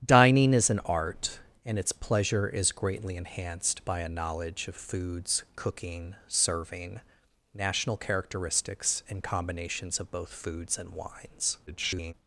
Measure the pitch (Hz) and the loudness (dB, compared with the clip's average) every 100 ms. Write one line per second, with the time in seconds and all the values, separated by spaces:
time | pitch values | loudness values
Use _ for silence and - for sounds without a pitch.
0 | 120 127 127 135 135 127 - 101 - 85 | 10 10 12 10 8 8 6 2 2 0
1 | 82 - - - - _ 120 107 - - | 0 -4 -6 -8 -18 _ -4 -2 -2 -4
2 | - 107 101 110 101 - 92 - 98 95 | 0 2 4 2 0 0 0 0 -4 -2
3 | 95 90 87 - 87 85 - - - 87 | -8 -8 -8 -8 -8 -2 -2 -2 -4 -4
4 | 82 82 82 80 82 95 - - - 95 | -4 -4 -4 -4 -6 -8 -10 -10 -6 -4
5 | 90 87 90 - - - 104 - 90 85 | -4 -6 -2 -2 -4 -6 -6 -6 -10 -10
6 | 85 92 - - - 85 82 90 87 104 | -12 -14 -4 2 2 0 -6 -10 -12 -14
7 | - _ _ _ _ 101 98 95 - 120 | -18 _ _ _ _ -4 -2 0 -2 -2
8 | - 95 - 95 87 - - 101 - - | -2 -2 -2 -6 0 -2 -2 -4 -2 -2
9 | - 101 - 92 87 87 87 - 90 - | -6 -10 -4 -4 -4 -6 -6 -6 -4 -6
10 | 95 - - - - 82 82 - 90 85 | -4 -8 -8 -8 -6 -6 -4 -6 -6 -10
11 | 87 - - - - - - 87 - 92 | -12 -14 -20 -4 -4 -4 -12 -6 -4 -4
12 | 82 - | -6 -12